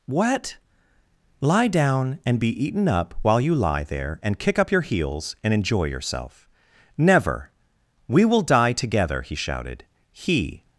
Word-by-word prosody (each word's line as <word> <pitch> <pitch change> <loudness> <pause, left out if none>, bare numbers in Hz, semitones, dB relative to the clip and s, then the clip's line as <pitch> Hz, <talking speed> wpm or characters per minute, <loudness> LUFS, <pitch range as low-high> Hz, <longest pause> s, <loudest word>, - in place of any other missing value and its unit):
"What! 210 - -1 0.8
Lie 240 +2 +4
down 135 - 0
and 120 -1 +1
be 115 0 +1
eaten 155 - -1
up 85 - -1
while 110 +2 +3
you 160 +7 +1
lie 75 - 0
there 70 +1 -7
and 100 -2 -3
kick 200 +1 0
up 200 0 +2
your 185 -1 +4
heels 75 - -5
and 110 0 +2
enjoy 90 -5 0
yourself? 65 -2 -8 0.5
Never. 150 - +3 0.6
We 190 +8 +5
will 230 -1 +4
die 120 -8 +4
together!" 105 - -1
he - - -10
shouted. 60 -1 -7 0.3
He - - -2
115 Hz, 150 wpm, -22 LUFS, -, 0.8 s, We